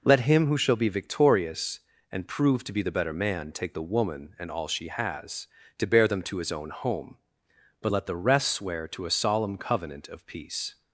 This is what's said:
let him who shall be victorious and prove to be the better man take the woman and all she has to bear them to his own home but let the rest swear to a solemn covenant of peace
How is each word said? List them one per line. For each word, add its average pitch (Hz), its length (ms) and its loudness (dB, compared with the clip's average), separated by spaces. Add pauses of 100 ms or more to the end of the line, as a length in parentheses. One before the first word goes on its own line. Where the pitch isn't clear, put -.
let 139 180 8
him 151 260 4
who 143 100 2
shall 127 180 4
be 110 140 2
victorious 95 880 2 (320)
and 92 160 -6
prove 139 360 2
to 107 100 -6
be 104 80 0
the 90 100 -2
better 82 220 -2
man 85 380 -2
take 87 220 -6
the 82 80 -4
woman 82 580 -2
and 87 100 -8
all 80 180 -6
she 82 200 -6
has - 600 -6 (300)
to 107 100 0
bear 113 200 6
them 98 160 0
to - 140 -6
his 85 140 -4
own 78 200 -6
home 92 460 -6 (640)
but 107 100 0
let 101 160 0
the 90 100 -4
rest 127 340 2
swear 85 380 -6
to 92 180 -8
a 82 40 -6
solemn 104 480 0
covenant 78 500 -4
of - 180 -16
peace - 500 -10 (180)